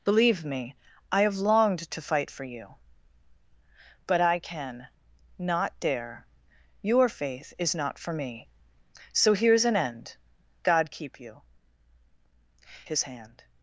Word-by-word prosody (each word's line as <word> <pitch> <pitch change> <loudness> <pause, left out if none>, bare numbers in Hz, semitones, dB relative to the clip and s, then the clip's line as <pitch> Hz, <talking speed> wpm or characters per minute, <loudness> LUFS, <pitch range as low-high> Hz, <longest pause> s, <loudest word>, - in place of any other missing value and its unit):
Believe 215 -3 +4
me, 135 -3 -6 0.4
I 195 +2 +4
have 205 -1 +3
longed 200 -4 +3
to 165 - -6
fight 150 -2 -1
for 135 - -11
you. 120 -3 -12 1.3
But 175 -2 +3
I 175 0 +4
can 135 -7 -10 0.5
not 175 -2 -2
dare. 120 -3 -4 0.6
Your 250 +4 +5
faith 145 - -8
is 175 -2 +1
not 145 -3 -4
for 170 - -6
me. 125 - -7 0.6
So 215 - +6
here's 225 +2 +5
an 235 -2 +3
end. 120 - -3 0.5
God 160 -1 +4
keep 150 -4 -12
you." - - -17 1.4
His 155 -2 0
hand. 120 -3 -15
160 Hz, 130 wpm, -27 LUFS, 130-200 Hz, 1.4 s, So